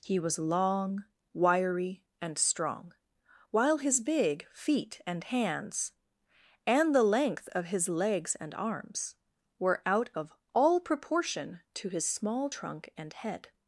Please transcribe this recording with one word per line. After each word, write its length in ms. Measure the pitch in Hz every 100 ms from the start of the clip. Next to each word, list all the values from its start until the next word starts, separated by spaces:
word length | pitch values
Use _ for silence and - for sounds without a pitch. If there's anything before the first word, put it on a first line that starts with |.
He 160 | - 190
was 200 | 165 160
long, 640 | 160 175 190 196 190 196 - _ _
wiry, 720 | 160 175 175 185 180 185 190 _ _
and 160 | 170 151
strong; 560 | - - 160 117 170 _ _ _ _ - _
while 260 | 220 269 311
his 240 | 277 262
big 460 | 226 320 175 147 -
feet 500 | - - 277 - -
and 180 | - 175
hands, 680 | - 247 208 147 196 - - _ _ _ _ _ _ _
and 280 | - 254 320
the 80 | 277
length 440 | 214 220 294 165 -
of 120 | 185
his 220 | 175 190 175
legs 480 | 170 208 190 160
and 180 | - 156
arms, 600 | - 220 170 - - - - _ _ _ _
were 220 | 185 -
out 240 | 185 202 240
of 180 | - 156 - _
all 260 | 226 302 349
proportion 840 | 349 294 - 330 330 - 147 175 _
to 140 | - 190
his 160 | 170
small 440 | - - 208 240 277
trunk 440 | - 165 156 - -
and 160 | 156
head. 360 | - 226 170 - _